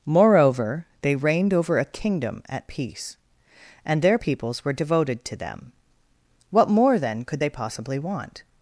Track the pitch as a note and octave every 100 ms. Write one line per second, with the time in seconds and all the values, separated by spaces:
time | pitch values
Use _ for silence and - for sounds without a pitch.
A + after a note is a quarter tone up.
0 | - D#3+ A3 F#3+ C#3+ B2+ A2 D3+ - _
1 | C#3+ C#3+ D3+ E3 G3 F3+ E3 C#3+ C#3 -
2 | G#3+ F#3 A#2 G#2+ - C3 - - A#2+ G2+
3 | - - _ _ _ _ - _ - D#3
4 | F3 A#3 - C3+ A#2 A#2+ C#3+ C3+ D3+ E3
5 | D3 B2 - G#2+ - G#1 B2+ _ _ _
6 | _ _ _ _ _ G3+ - G#3 C4 A#3
7 | B2+ G#2+ B2 D3 D3 B2 A2+ - A#2+ C3+
8 | E3 G3 G2+ - _ _